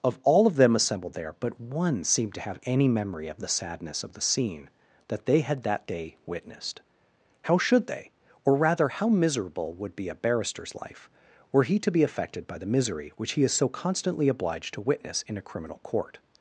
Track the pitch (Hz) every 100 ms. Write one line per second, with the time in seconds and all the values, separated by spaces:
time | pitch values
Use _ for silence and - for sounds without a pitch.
0 | 131 - 135 165 220 147 123 113 - 98
1 | 87 87 78 - 120 - 117 143 175 117
2 | 80 - 110 - 107 87 - 127 139 110
3 | 101 85 78 - 95 - 87 85 82 -
4 | - - - - 117 78 69 _ _ _
5 | - 107 - 151 135 143 113 104 - 85
6 | 80 _ - 85 - - - - _ _
7 | _ _ _ _ - 180 - 247 - -
8 | - _ _ _ - 139 156 170 139 -
9 | 220 202 165 135 92 87 80 87 101 95
10 | 92 - 117 120 101 - 82 - - -
11 | - _ _ _ _ 139 123 202 - 170
12 | 143 - 85 90 - 82 92 127 117 78
13 | 73 - 110 - 131 - 131 - 180 185
14 | 185 - 139 123 87 80 - - 107 143
15 | - - - 104 - - 80 78 - 110
16 | 78 - _ _